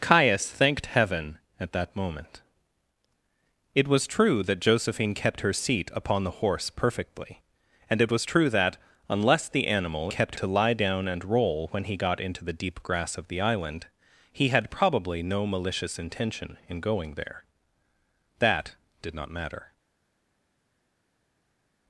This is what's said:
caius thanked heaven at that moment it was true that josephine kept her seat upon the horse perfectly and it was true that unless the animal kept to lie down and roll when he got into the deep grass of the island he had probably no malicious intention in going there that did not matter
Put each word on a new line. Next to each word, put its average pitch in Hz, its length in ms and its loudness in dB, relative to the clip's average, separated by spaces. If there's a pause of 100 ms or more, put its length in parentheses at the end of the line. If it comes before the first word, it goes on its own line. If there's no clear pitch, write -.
caius 135 480 4
thanked 139 380 2
heaven 82 500 0 (220)
at 92 140 -6
that 87 220 -4
moment 90 460 -6 (1300)
it 135 120 4
was 139 200 4
true 185 340 4
that 95 180 0
josephine 110 540 2
kept - 280 -2
her 98 120 0
seat - 400 -2
upon 98 300 -2
the 90 160 -6
horse 95 320 -2
perfectly - 720 -6 (440)
and 113 140 2
it 113 80 4
was 117 160 0
true 151 240 4
that 95 280 2 (320)
unless 107 380 2
the - 200 -2
animal 85 420 -2
kept - 280 -2
to 95 200 -2
lie 113 180 4
down 95 340 0
and 90 160 -4
roll 92 460 0
when 98 140 -4
he 95 120 -4
got 90 240 0
into 90 240 -6
the 87 80 -4
deep 90 320 -6
grass 85 320 -4
of - 120 -10
the 87 120 -4
island 92 460 -2 (440)
he 139 200 0
had 117 200 2
probably 92 520 0
no 98 240 -2
malicious 92 520 -4
intention 85 600 -6 (100)
in 87 140 -6
going 92 320 -2
there - 320 -10 (960)
that 98 360 2 (240)
did 82 140 -8
not 76 180 -6
matter 82 400 -8 (2250)